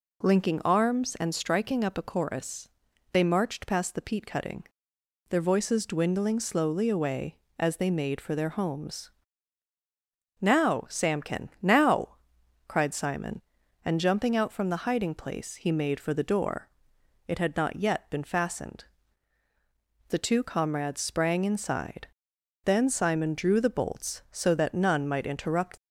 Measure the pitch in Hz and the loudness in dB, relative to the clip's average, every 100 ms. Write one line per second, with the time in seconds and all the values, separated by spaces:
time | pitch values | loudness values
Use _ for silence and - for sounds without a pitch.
0 | _ _ 185 196 185 156 - 190 233 247 | _ _ 4 6 4 0 2 4 4 0
1 | 247 - 165 160 - 170 220 262 202 180 | -2 -2 -4 -4 0 0 0 -2 -2 -2
2 | - 180 160 131 - - - _ _ _ | -4 -2 -2 -4 -8 -14 -16 _ _ _
3 | _ 180 175 175 233 - - 185 180 - | _ 2 4 2 0 -4 -2 -2 -2 -8
4 | - 214 - 147 - - - _ _ _ | -6 -6 -4 -6 -6 -10 -14 _ _ _
5 | _ _ _ 175 170 190 - 226 - 160 | _ _ _ 0 2 2 2 -2 0 0
6 | 170 185 208 226 - 170 156 160 226 196 | 0 2 0 -2 -2 0 0 0 0 0
7 | 147 131 143 - _ - 165 - 185 170 | 0 -2 -6 -12 _ -2 -2 0 0 0
8 | 139 139 - 151 156 208 180 143 143 - | -2 -4 -4 -2 -2 -2 -4 -4 -8 -12
9 | - _ _ _ _ _ _ _ _ _ | -14 _ _ _ _ _ _ _ _ _
10 | _ _ _ _ 190 294 294 139 - - | _ _ _ _ 2 4 4 0 -4 -2
11 | 165 151 - - - _ 185 247 302 - | 0 0 -4 -8 -8 _ 4 6 6 4
12 | - _ _ _ _ _ - 165 147 - | 0 _ _ _ _ _ -4 0 0 -2
13 | 147 139 - - _ _ _ _ 156 165 | -4 -4 -8 -10 _ _ _ _ -2 2
14 | 180 202 247 233 214 - 190 170 - 247 | 2 2 2 0 0 -2 -2 -2 -2 0
15 | 180 156 - - - - 180 156 147 143 | -2 -4 -8 -8 -10 -4 0 0 0 -2
16 | - 147 139 202 - - - _ _ _ | -2 -2 0 0 0 -4 -10 _ _ _
17 | _ _ - 175 165 156 156 - 214 180 | _ _ -6 -2 0 0 -2 0 -2 -2
18 | _ 147 147 175 175 - - - - _ | _ -6 -2 -2 -2 -4 -10 -14 -20 _
19 | _ _ _ _ _ _ _ _ _ _ | _ _ _ _ _ _ _ _ _ _
20 | _ 165 - 233 254 - 156 147 143 135 | _ -4 2 0 0 -2 0 0 -2 -4
21 | - - 165 175 196 208 - 123 71 - | -4 0 2 2 0 -2 -2 -4 -4 -12
22 | - _ _ _ _ _ - 202 262 - | -18 _ _ _ _ _ 2 4 2 2
23 | 170 160 156 151 180 208 233 180 - - | 2 2 0 0 2 4 2 0 -4 -4
24 | - - _ - 180 160 156 180 190 151 | -10 -12 _ -2 2 2 2 2 2 2
25 | 143 139 - 143 - 165 185 - _ | 0 -2 -2 -6 -2 -2 -2 -10 _